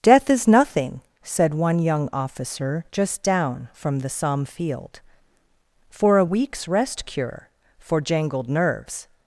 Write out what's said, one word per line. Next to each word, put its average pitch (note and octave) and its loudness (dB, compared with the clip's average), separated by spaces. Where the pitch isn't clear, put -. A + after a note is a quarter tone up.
"Death C4 6
is C4 2
nothing," F#3 2
said D#3+ 0
one E3 0
young D#3 0
officer C3+ -6
just - -4
down D3+ -2
from C#3 -4
the C3+ -6
Somme C#3+ -4
field - -10
for G3+ 4
a F#3 6
week's G3 -2
rest G#3 -2
cure - -8
for D#3 -2
jangled C#3+ -2
nerves. D3 -2